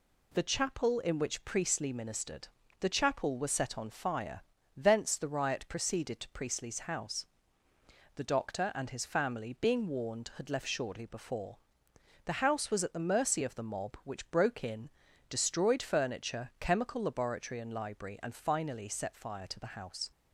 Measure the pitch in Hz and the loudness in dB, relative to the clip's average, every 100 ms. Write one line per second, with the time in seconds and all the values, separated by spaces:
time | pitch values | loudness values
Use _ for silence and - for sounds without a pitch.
0 | _ _ _ - - - 180 - 240 240 | _ _ _ -2 0 0 0 2 2 4
1 | 170 156 151 - - 202 175 - 143 123 | 2 2 0 -2 0 0 2 2 0 -2
2 | 113 107 - 120 - _ _ _ 185 - | -4 -6 -6 -10 -14 _ _ _ 0 4
3 | 277 277 151 127 143 - 131 - 110 - | 2 2 0 0 0 2 0 -2 -8 -2
4 | 185 151 104 - - _ _ - 147 220 | 0 0 -2 -8 -16 _ _ 4 6 8
5 | 147 - 147 147 139 131 - 170 - 180 | 4 -2 0 2 2 0 -2 -4 0 0
6 | 131 113 - - 127 - 120 - - 156 | -2 -6 -8 -6 -4 -4 -4 -8 -4 -6
7 | 110 - - _ _ _ _ _ - - | -4 -6 -8 _ _ _ _ _ -20 -20
8 | - - 127 135 - - 190 - 127 131 | -14 -8 2 2 2 -2 0 0 -4 -4
9 | - 165 139 117 113 123 220 247 202 135 | 0 2 2 0 -6 2 4 4 2 0
10 | 117 113 117 - 139 135 - - 117 95 | -2 -4 -8 -10 -4 -2 -2 -2 -4 -4
11 | 117 117 - 117 95 - _ _ _ - | -10 -12 -6 -4 -4 -12 _ _ _ -20
12 | _ - - 165 - 196 - 208 180 170 | _ -10 -4 2 2 2 0 0 0 -2
13 | 170 208 262 - 131 - 113 101 101 - | 2 4 4 0 0 -2 -6 -4 -6 -10
14 | 139 131 - 165 214 - 120 110 127 _ | -10 -8 2 6 6 4 -6 -6 -10 _
15 | - - _ - - - 202 262 - 160 | -20 -20 _ 0 0 4 4 4 4 2
16 | 131 120 - 117 127 _ - 185 240 247 | 2 0 -4 -4 -6 _ 2 2 2 -2
17 | 190 127 123 117 - 120 113 113 107 107 | -2 0 0 -2 -4 -6 -4 -4 -4 -6
18 | 98 101 120 - - 156 156 117 104 - | -8 -6 -8 -4 0 0 0 -6 -6 -4
19 | - - 117 101 92 - 117 - 92 - | -6 -6 -8 -8 -8 -10 -10 -10 -10 -8
20 | - _ _ | -8 _ _